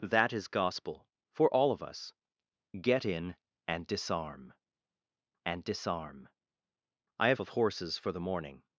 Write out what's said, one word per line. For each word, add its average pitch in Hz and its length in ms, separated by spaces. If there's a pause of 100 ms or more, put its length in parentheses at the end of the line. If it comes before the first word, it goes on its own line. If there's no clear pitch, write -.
That 110 320
is 104 140
gospel - 600 (220)
for 156 240
all 131 180
of 85 120
us. - 280 (680)
Get 123 240
in 87 300 (320)
and 85 180
disarm 80 680 (920)
and 87 180
disarm. 80 640 (880)
I 113 120
have 131 100
of 101 100
horses 98 480
for - 140
the 90 80
morning.' 85 460 (140)